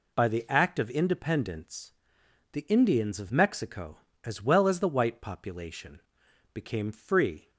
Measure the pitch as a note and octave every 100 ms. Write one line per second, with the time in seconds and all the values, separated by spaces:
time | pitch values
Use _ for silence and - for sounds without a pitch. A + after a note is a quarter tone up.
0 | _ - A#2 A2+ - C3+ F3+ - A2+ D3
1 | F3 F3 D#3 D#3+ G2 D#2+ - - - _
2 | _ _ _ _ _ D3 - A3 B3 B2
3 | G#2 G2+ F#2+ C3 G3 - A2+ - D#2+ -
4 | _ _ - G#2 G#2 F3+ F#3+ F3+ F#3 C3
5 | A#2 - - F#2 G2+ F2 E2+ - E2+ C#2+
6 | _ _ _ _ _ - - A2+ G#2 -
7 | - F#3+ A#2+ D#2 _